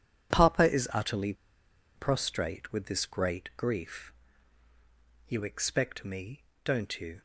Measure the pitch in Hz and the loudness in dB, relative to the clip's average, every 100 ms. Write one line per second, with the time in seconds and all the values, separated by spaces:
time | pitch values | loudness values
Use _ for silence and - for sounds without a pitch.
0 | _ _ _ - 165 - 165 139 123 110 | _ _ _ 6 6 8 4 4 0 -2
1 | - 104 101 98 _ _ _ _ _ _ | 0 -2 -2 -4 _ _ _ _ _ _
2 | - 135 - - 82 90 - 107 95 98 | 0 0 0 -2 -4 -4 -6 -6 -4 -6
3 | - - 92 90 - - 123 104 80 - | -4 0 0 0 -10 -6 -2 -2 -6 -14
4 | - - - _ _ _ _ - _ _ | -16 -20 -20 _ _ _ _ -20 _ _
5 | _ _ - 117 101 - - - 127 - | _ _ -8 -6 -6 -6 -2 0 -2 -6
6 | 98 95 95 139 _ _ - 127 101 - | -10 -8 -10 -14 _ _ -4 -2 -4 -8
7 | 82 82 | -10 -12